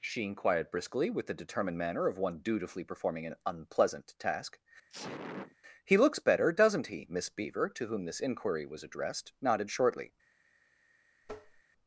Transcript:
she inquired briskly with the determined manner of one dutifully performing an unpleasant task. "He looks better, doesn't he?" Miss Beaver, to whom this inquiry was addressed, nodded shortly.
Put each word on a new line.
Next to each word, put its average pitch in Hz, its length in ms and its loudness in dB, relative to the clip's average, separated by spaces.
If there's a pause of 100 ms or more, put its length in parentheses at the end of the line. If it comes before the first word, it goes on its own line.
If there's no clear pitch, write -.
she - 220 -4
inquired 98 480 2
briskly 127 380 -2
with 175 180 -4
the 101 60 -4
determined 87 440 -2
manner 87 300 0
of 95 100 0
one 90 220 0
dutifully 92 440 -2
performing 82 420 -4
an 82 100 -6 (100)
unpleasant 87 760 0
task. - 400 -4 (1300)
"He 196 120 6
looks 285 220 6
better, 120 340 4
doesn't 214 340 4
he?" 82 220 -8
Miss 87 200 -4
Beaver, 123 420 -4
to 123 160 -6
whom 104 180 -4
this 82 160 -6
inquiry 101 440 -2
was 73 180 -10
addressed, 73 580 -6
nodded 107 280 2
shortly. 117 440 0 (1700)